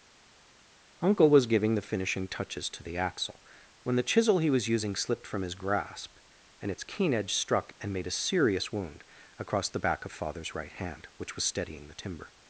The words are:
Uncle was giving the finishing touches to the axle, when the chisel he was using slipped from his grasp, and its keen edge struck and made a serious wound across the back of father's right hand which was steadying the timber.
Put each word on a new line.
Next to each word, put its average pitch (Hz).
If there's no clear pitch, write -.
Uncle 175
was 139
giving 110
the 104
finishing 95
touches -
to -
the 85
axle, -
when 123
the 123
chisel 220
he 160
was 120
using 107
slipped -
from 98
his 90
grasp, 95
and 104
its -
keen 165
edge 101
struck -
and 101
made 90
a -
serious 123
wound 92
across 101
the 101
back 85
of 98
father's 80
right 78
hand 87
which -
was -
steadying 78
the 76
timber. -